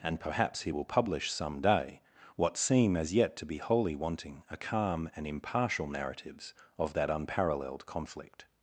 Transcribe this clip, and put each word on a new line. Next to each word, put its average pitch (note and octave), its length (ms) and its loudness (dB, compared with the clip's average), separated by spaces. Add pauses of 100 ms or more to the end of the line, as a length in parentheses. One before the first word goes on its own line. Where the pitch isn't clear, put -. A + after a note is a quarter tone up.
And E2 160 0
perhaps - 420 0
he F2 100 -2
will D2 160 -2
publish F#2+ 460 2
some D2 300 -4
day F2 400 2 (340)
what E2+ 220 2
seem A#2+ 380 6
as D#2+ 180 0
yet A2+ 220 4
to - 100 -8
be D#2 120 -6
wholly G#2 380 2
wanting D2+ 540 -6
a D#2+ 60 -8
calm F2 600 -2
and D2+ 120 -6
impartial D#2 600 -2
narratives C#2+ 680 -8 (240)
of D#2+ 160 0
that D2+ 160 0
unparalleled D2+ 760 -2
conflict. - 600 -8 (180)